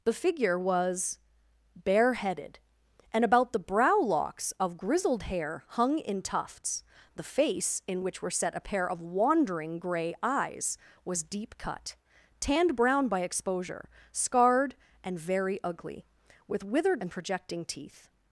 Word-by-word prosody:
The 230 - +3
figure 245 - +1
was 180 - 0 0.6
bareheaded, 200 +1 +2 0.5
and 225 +1 +3
about 245 +1 +5
the 225 - +1
brow 230 - +4
locks - - 0
of 185 -2 -1
grizzled 260 - +1
hair 165 -5 -5
hung 250 +7 +2
in 195 -8 -5
tufts. - - -3 0.3
The - - -10
face, - - +1
in 185 -2 -3
which 185 -1 -5
were - - -4
set 175 - 0
a - - -5
pair 185 -3 -2
of 180 -2 -5
wandering 175 - +1
grey 170 -1 -3
eyes, - - 0 0.3
was 180 -2 -1
deep 205 +8 -9
cut, - - -8 0.4
tanned 325 +3 +3
brown 255 +2 +4
by 195 - +1
exposure, 180 0 -3 0.2
scarred, 250 +2 +5 0.3
and 185 -2 -6
very 190 +3 -1
ugly, 175 -1 -7 0.4
with 205 -1 -4
withered 325 - +1
and 180 - -6
projecting 180 -1 -6
teeth. - - -11
190 Hz, 140 wpm, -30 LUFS, 180-245 Hz, 0.6 s, about